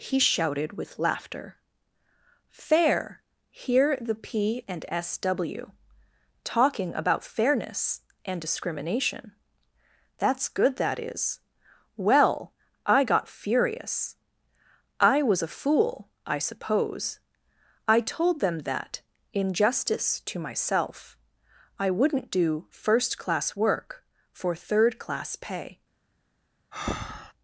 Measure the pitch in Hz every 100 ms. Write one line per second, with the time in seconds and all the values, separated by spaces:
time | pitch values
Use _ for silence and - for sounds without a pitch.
0 | - 269 - - 165 143 151 196 - -
1 | 165 - - - - - _ _ _ _
2 | _ _ _ _ _ - - 320 320 190
3 | - - _ _ _ - - 247 294 294
4 | 233 220 - 220 208 240 - 175 - 175
5 | 175 - 185 180 170 - 50 - _ -
6 | _ _ _ _ - 226 269 - 180 -
7 | 160 165 - - 240 269 - - - -
8 | _ _ - 180 156 - 170 156 160 233
9 | - - - _ _ _ _ _ _ _
10 | _ _ 208 269 - - 247 262 156 123
11 | - - - - _ _ _ _ _ -
12 | 190 277 202 - - _ _ _ - 240
13 | 269 170 - - 202 247 175 - - -
14 | - - _ _ _ _ _ _ _ _
15 | 202 285 269 180 160 - 269 302 - -
16 | - _ - 147 - - - 214 156 -
17 | - - _ _ _ _ _ _ - 226
18 | 226 - 349 330 185 165 - 131 - -
19 | _ _ _ 196 190 180 208 262 - 220
20 | - - - 180 147 - - 190 147 -
21 | - _ _ _ _ _ _ - 196 185
22 | 294 262 - 185 165 156 - - - 233
23 | - - - 160 - 196 214 - _ -
24 | _ _ _ - 180 170 - 214 233 233
25 | - 135 - - - 180 - 185 _ _
26 | _ _ _ _ _ _ _ - - -
27 | - - - _